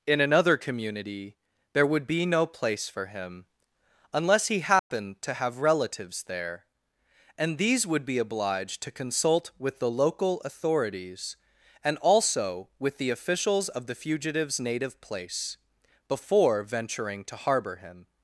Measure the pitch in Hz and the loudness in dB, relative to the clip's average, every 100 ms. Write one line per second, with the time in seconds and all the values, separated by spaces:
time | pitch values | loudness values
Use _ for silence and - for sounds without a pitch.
0 | - 147 143 156 175 151 - 120 110 104 | 2 2 6 6 6 4 2 -4 -4 -4
1 | 101 101 98 _ _ _ _ - 143 151 | -6 -8 -10 _ _ _ _ 2 4 2
2 | 127 165 175 165 165 - 117 104 - - | 0 0 2 2 0 0 -2 -2 -6 -8
3 | 95 104 90 90 92 _ _ _ _ _ | -8 -8 -10 -12 -18 _ _ _ _ _
4 | _ 151 170 208 - 208 160 190 _ 113 | _ -2 4 4 4 -2 4 2 _ -6
5 | 101 95 - 123 123 120 156 156 117 - | -6 -10 -8 -4 -4 0 2 2 0 -4
6 | 90 - - 90 87 87 _ _ _ _ | -10 -12 -8 -6 -6 -10 _ _ _ _
7 | _ _ _ - 160 147 214 254 202 156 | _ _ _ -6 -4 0 0 2 0 -2
8 | 131 127 107 110 101 95 98 - - - | 0 -2 0 0 0 -2 -4 -10 -12 -10
9 | 127 - 165 165 - _ 135 - 123 120 | -6 0 2 2 0 _ -6 -2 -2 2
10 | 147 165 190 180 - - 160 160 110 95 | 0 2 -2 -2 -6 -4 0 0 0 -6
11 | 92 92 - - _ _ _ _ 147 151 | -10 -12 -12 -14 _ _ _ _ -4 2
12 | 160 214 - 135 98 90 95 _ 135 - | 4 6 4 0 -2 -6 -12 _ -4 -2
13 | 127 117 - 175 - 196 190 127 123 120 | -2 -2 -2 -2 2 0 0 -8 -8 -8
14 | 156 156 156 156 147 - 120 120 131 - | -4 -2 -2 -2 -2 -2 -2 -2 -4 -8
15 | - 101 87 - - - _ _ _ _ | -10 -8 -6 -8 -8 -10 _ _ _ _
16 | _ 139 - 208 156 104 104 117 113 - | _ -4 2 6 6 4 -2 -4 -4 -6
17 | 107 101 98 113 - 135 101 90 90 90 | -6 -6 -10 -4 0 0 0 -10 -14 -18
18 | 90 _ | -20 _